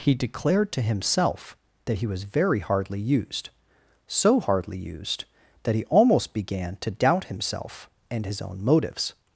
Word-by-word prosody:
He 140 -1 +4
declared 165 - 0
to 130 - -2
himself 110 -4 0 0.3
that - - -2
he 115 - -2
was 95 -2 -5
very 145 - +1
hardly 100 0 -2
used, 120 +1 -1 0.6
so - - +5
hardly 95 0 -1
used, - - -6 0.4
that 110 - 0
he 110 - -1
almost 220 +6 +5
began 95 -3 -5
to 115 - -5
doubt 170 - +3
himself 95 - -6 0.2
and 115 -3 -4
his 100 +1 -6
own 95 0 -9
motives. 155 +7 +2
110 Hz, 155 wpm, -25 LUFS, 100-140 Hz, 0.6 s, so